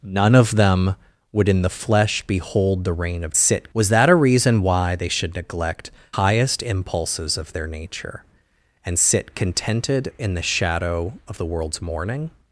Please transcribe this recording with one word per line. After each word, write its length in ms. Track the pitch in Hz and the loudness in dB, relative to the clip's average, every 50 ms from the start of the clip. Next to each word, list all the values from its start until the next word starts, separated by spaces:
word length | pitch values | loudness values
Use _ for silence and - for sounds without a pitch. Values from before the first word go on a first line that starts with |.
| - | -10
None 300 | 98 92 98 101 107 123 | -4 0 4 6 8 8
of 220 | 131 117 110 113 | 8 6 6 4
them 400 | 107 104 98 92 92 92 95 95 - _ _ _ _ _ _ | 4 4 4 4 4 2 0 -2 -4 _ _ _ _ _ _
would 160 | - 107 98 | 0 2 2
in 140 | 101 95 92 | 4 2 2
the 80 | 90 90 | 2 -2
flesh 540 | - - - - 107 104 107 110 - - - | -4 -6 -2 2 4 4 4 2 0 -6 -4
behold 580 | - 98 90 - - - 107 98 95 95 92 90 | -2 -4 -4 -4 -2 0 0 2 2 0 0 -2
the 100 | 95 85 | -4 -4
reign 300 | 82 87 87 87 85 82 | -2 -4 -4 -4 -6 -8
of 140 | 82 - | -4 -2
sit; 340 | - - - 110 - - - _ | 0 0 2 0 -2 -4 -6 _
was 160 | 113 107 95 | -2 0 4
that 180 | 113 110 127 156 | 4 6 6 6
a 60 | 180 | 6
reason 480 | 170 147 131 123 127 - 127 117 107 | 6 6 4 4 4 4 4 2 4
why 320 | 92 92 90 90 90 90 90 | 2 2 2 2 0 -2 -2
they 140 | 90 90 85 | -4 -4 -6
should 260 | - - - 87 85 | -4 -4 -6 -6 -8
neglect 560 | 90 87 - - 85 82 82 80 - - - - - - _ - | -10 -10 -8 -6 -6 -4 -4 -6 -8 -14 -20 -20 -20 -20 _ -4
highest 480 | - 95 98 107 117 131 135 - - | 0 2 2 2 2 2 0 -2 -6
impulses 760 | - 120 101 92 90 - - 87 80 - - - 82 78 - | -4 -4 -4 -4 -4 -4 -4 -4 -4 -4 -6 -6 -6 -6 -6
of 160 | - 78 - | -6 -6 -8
their 140 | - 82 78 | -8 -8 -8
nature 580 | 80 80 78 80 - - - - - - - - _ _ _ _ _ _ _ _ _ _ _ _ | -8 -8 -10 -12 -12 -12 -12 -12 -12 -14 -16 -20 _ _ _ _ _ _ _ _ _ _ _ _
and 140 | 92 87 - | -4 -2 0
sit 340 | - - - 101 - - _ | 0 2 0 0 -2 -6 _
contented 800 | - 107 92 87 - - - 107 117 - - 139 131 127 - - - | -4 -4 -2 -4 -4 -4 -2 -2 -2 -2 -2 -2 -2 -4 -6 -10 -6
in 160 | 120 101 90 | -6 -4 -4
the 60 | 85 82 | -4 -4
shadow 760 | - - - 98 85 82 85 87 87 85 85 85 98 127 - _ | -4 -2 -2 -2 -2 -2 -2 -2 -2 -2 -2 -4 -6 -8 -12 _
of 100 | - - | -16 -10
the 80 | - 92 | -8 -6
world's 360 | 82 85 82 80 80 82 - | -6 -4 -4 -6 -6 -8 -8
mourning? 480 | 85 82 82 78 85 104 120 143 156 160 - _ _ _ | -8 -8 -6 -6 -4 -6 -6 -6 -8 -10 -12 _ _ _